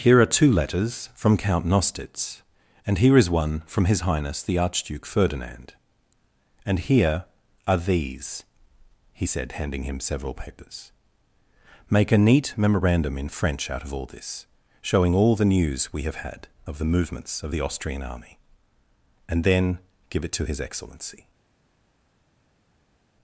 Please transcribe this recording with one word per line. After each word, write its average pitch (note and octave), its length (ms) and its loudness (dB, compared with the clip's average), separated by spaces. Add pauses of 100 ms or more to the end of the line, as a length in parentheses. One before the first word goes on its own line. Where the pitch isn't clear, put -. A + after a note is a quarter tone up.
Here B2 180 8
are A2+ 180 4
two D3 140 6
letters F2+ 600 -2
from G#2+ 240 4
Count F2+ 260 0
Nostitz - 800 -2 (460)
and G2+ 100 0
here C3 220 6
is F#2 100 4
one D#2+ 380 0
from - 180 0
His F#2+ 160 2
Highness D#2 400 -4
the F#2 160 -2
Archduke F2 480 -4
Ferdinand B1+ 680 -2 (920)
and F#2+ 140 0
here F2+ 460 2 (420)
are F#2+ 100 2
these," E2+ 680 -4 (720)
he - 140 -6
said, C2 340 -6
handing C#2 240 -6
him C2+ 160 -8
several C2+ 340 -8
papers, - 600 -16 (960)
"make G#2 240 4
a G#2 100 6
neat B2+ 320 4
memorandum F2 640 2
in C#2 100 -6
French D2 420 -4
out C2 140 -8
of C2+ 100 -10
all C2+ 120 -8
this, - 400 -16 (360)
showing F2+ 320 2
all G#2+ 220 4
the G2+ 160 2
news D#2+ 400 0
we D2 120 -6
have D2+ 200 -6
had B1+ 240 -14 (180)
of D2 140 -10
the D#2+ 140 0
movements E2 500 -2
of D#2 80 -8
the D2 120 -4
Austrian C2+ 420 -6
army, B1 340 -14 (880)
and E2 160 0
then F#2 360 2 (320)
give D#2+ 120 -4
it E2 100 -8
to D#2 120 -4
his C#2+ 160 -6
excellency." - 680 -14 (2000)